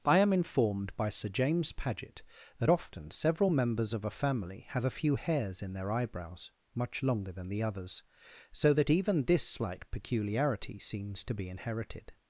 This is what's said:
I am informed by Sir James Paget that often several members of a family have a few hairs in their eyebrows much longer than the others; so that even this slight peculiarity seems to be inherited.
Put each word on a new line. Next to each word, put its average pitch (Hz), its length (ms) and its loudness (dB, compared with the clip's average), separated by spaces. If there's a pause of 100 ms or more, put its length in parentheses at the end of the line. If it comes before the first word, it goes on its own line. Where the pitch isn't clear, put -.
I 151 140 6
am 202 160 6
informed 107 640 2
by 107 120 0
Sir - 200 -2
James 151 440 2
Paget - 500 -6 (340)
that 120 140 4
often 90 420 0
several 165 400 2
members 117 460 2
of 101 100 -4
a 107 60 -2
family 110 580 -4
have 123 160 -2
a 131 60 2
few 147 240 0
hairs 123 480 -2
in 95 100 -4
their 95 180 -4
eyebrows 90 600 -4 (220)
much - 280 -4
longer 110 300 0
than 90 160 -8
the 104 160 -2
others; 98 400 -4 (480)
so 147 220 4
that 143 160 4
even 175 340 4
this - 240 4
slight - 440 -4
peculiarity 107 840 -2
seems 101 460 -6
to 120 100 -4
be 95 140 -4
inherited. 110 640 -6 (180)